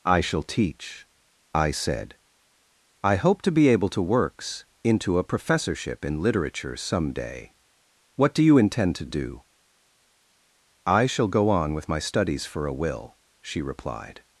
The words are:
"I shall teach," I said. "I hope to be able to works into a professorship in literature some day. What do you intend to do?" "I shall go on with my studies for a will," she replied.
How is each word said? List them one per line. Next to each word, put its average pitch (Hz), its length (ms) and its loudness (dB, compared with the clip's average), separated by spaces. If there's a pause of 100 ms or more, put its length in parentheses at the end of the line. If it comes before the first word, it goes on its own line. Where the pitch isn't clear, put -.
"I 90 160 4
shall 82 220 -2
teach," - 640 -4 (460)
I 78 180 2
said. 57 440 -6 (880)
"I 98 120 4
hope 175 280 2
to 196 80 2
be 151 160 6
able 101 220 4
to 101 120 -2
works 92 640 -2 (180)
into 104 340 2
a 90 60 2
professorship 92 800 -4
in 76 180 -4
literature 76 540 -2
some 76 380 -4
day. 60 400 -10 (640)
What 143 180 0
do 156 100 2
you 156 140 8
intend 101 400 2
to - 80 -10
do?" 64 380 -8 (1400)
"I 101 200 4
shall 131 220 0
go 104 220 2
on 80 240 2
with 76 160 -6
my 78 100 -2
studies 87 460 -2
for 76 200 -6
a 71 80 -4
will," 69 440 -6 (240)
she - 200 -8
replied. 60 600 -10 (180)